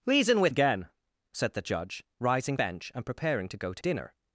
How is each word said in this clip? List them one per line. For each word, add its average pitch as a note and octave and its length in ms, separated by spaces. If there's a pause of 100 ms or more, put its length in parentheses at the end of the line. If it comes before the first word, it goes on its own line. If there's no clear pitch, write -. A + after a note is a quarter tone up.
'Reason B3 340
with F3 140
again,' B2+ 400 (440)
said - 220
the G2+ 80
judge, F2+ 420 (160)
rising C3 380
bench F#2 400
and B2 100
preparing B2+ 440
to G2+ 100
go F#2 160
to - 100
dinner. D3 360 (180)